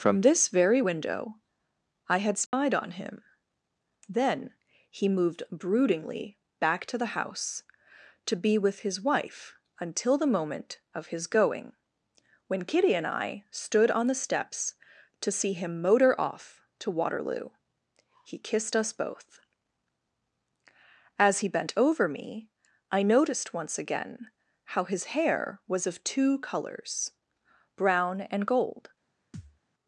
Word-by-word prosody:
(From 195 - +4
this 295 - +8
very 185 +8 +5
window 185 - -2 0.7
I 180 - +3
had 205 -1 0
spied 260 +7 +1
on - - -1
him.) - - -12 0.9
Then 240 +7 -1 0.4
he 200 -1 -1
moved] 175 -3 0
broodingly 195 - -1 0.2
back 165 +2 +1
to 245 - -4
the 240 -1 -2
house - - -4 0.6
to 225 - -1
be 215 +3 +2
with 200 -1 +1
his 195 -2 -3
wife 290 +5 -2 0.2
until 175 - +1
the 315 +1 0
moment 190 - -2
of 160 0 -9
his 170 0 -5
going, 220 +2 +2 0.7
when 190 -1 -2
Kitty 370 - +3
and - - -1
I 205 - -4
stood 220 +2 +3
on 230 +2 +2
the 265 - +3
steps 265 - -2 0.4
to 210 - -1
see 200 0 0
him 170 -3 -6
motor 240 +8 +6
off - - -5 0.2
to - - -5
Waterloo. - - -3 0.7
He - - -12
kissed 220 0 -1
us 220 0 0
both. - - -8 1.8
As 200 -1 +6
he 200 - 0
bent 165 -2 -2
over 295 +9 +4
me 235 -2 -10 0.4
I 195 +1 +3
noticed 255 +7 +3
once - - -5
again 240 -2 -6 0.4
how 185 - -1
his 185 -1 -4
hair 290 -7 -1
was 185 0 -1
of 180 -1 -5
two 275 0 +2
colors, - - -5 0.7
brown 185 0 +2
and 200 +1 -3
gold. 250 0 -1
205 Hz, 135 wpm, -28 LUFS, 185-255 Hz, 1.8 s, this